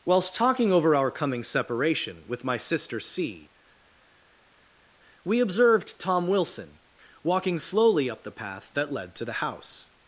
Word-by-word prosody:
Whilst 185 Hz, 0 st, +3 dB
talking 240 Hz, -3 st, +3 dB
over 165 Hz, -4 st, +4 dB
our 135 Hz, -2 st, +1 dB
coming 130 Hz, -5 st, -4 dB
separation 120 Hz, -, -1 dB
with 125 Hz, 0 st, -8 dB
my 130 Hz, -2 st, -2 dB
sister 110 Hz, -, 0 dB
C, 75 Hz, -2 st, -2 dB, 1.7 s
we 220 Hz, +7 st, +1 dB
observed 230 Hz, -1 st, +3 dB
Tom 180 Hz, -1 st, 0 dB
Wilson 180 Hz, -, 0 dB, 0.4 s
walking 180 Hz, +1 st, 0 dB
slowly 190 Hz, -, +4 dB
up 110 Hz, -, -10 dB
the -, -, -11 dB
path 100 Hz, -1 st, -12 dB
that 145 Hz, 0 st, -3 dB
led 90 Hz, -9 st, -8 dB
to -, -, -3 dB
the -, -, -5 dB
house. -, -, -7 dB
160 Hz, 145 wpm, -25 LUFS, 125-190 Hz, 1.7 s, over